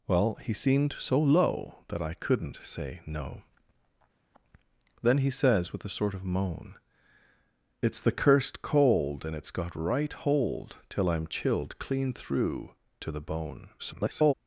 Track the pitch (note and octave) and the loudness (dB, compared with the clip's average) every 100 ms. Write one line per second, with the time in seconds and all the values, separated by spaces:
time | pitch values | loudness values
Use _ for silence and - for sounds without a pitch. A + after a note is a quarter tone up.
0 | - F2+ G#2+ - - G#2+ C3 C3+ C#3+ - | 2 2 2 0 -4 0 2 2 2 -2
1 | - C3 D3 D#3+ E3+ - - - - E2+ | 0 2 4 4 4 0 -8 -16 -8 -4
2 | D#2+ D#2+ - B2 D2 - - - C#2+ F2 | -4 -4 0 0 0 -8 -12 -8 -8 -8
3 | - D2+ C#2 - _ _ _ _ _ _ | -8 -6 -6 -10 _ _ _ _ _ _
4 | _ _ _ _ _ - _ _ _ _ | _ _ _ _ _ -20 _ _ _ _
5 | A2+ C#3 C3+ - C3+ G2+ F2 G#2 G#2 - | 2 4 2 4 4 4 2 -6 -6 -2
6 | G#2 G2 F#2+ F2+ F#2+ D#2+ - - _ _ | -2 -2 -2 0 0 -4 -10 -18 _ _
7 | _ _ _ _ _ _ _ _ A#2 - | _ _ _ _ _ _ _ _ -2 2
8 | A#2 - D3 C#3 - - - D3 C#3 F#2+ | 0 2 4 6 4 -6 0 4 4 4
9 | C#2+ D2 D#2+ D#2 - - F2 E2 D#2+ C3 | 0 -4 -6 -6 -6 -4 -6 -4 -2 -2
10 | D3+ - C#3+ D3 G2+ A1+ - - _ - | -4 -4 0 2 0 -2 -8 -18 _ 0
11 | F#2 E2 D#2+ - C3+ G2 D2 - - C3+ | 2 0 -2 -2 0 0 -2 -10 -4 -2
12 | C3+ B2 - C3+ G2 C2 A1 _ _ _ | -2 -4 -2 0 0 -2 -8 _ _ _
13 | - D2+ D2 D#2+ D#2 B1+ - _ - - | -6 -6 -4 -4 -4 -8 -16 _ -10 -4
14 | - - D3+ C3+ | -6 2 2 2